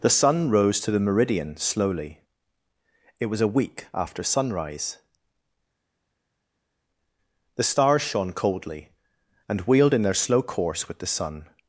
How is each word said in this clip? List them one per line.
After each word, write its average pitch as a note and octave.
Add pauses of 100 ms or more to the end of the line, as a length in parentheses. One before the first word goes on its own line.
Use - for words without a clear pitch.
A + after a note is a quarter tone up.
The A#2+
sun D#3
rose G2+
to -
the G#2
meridian G2+
slowly. F2 (960)
It A#2+
was G#2+
a A2
week A2+
after -
sunrise. E2+ (2500)
The -
stars C#3+
shone F#2+
coldly, E2+ (540)
and G#2
wheeled C3+
in A#2+
their G2
slow B2
course E2+
with -
the F2+
sun. D#2 (180)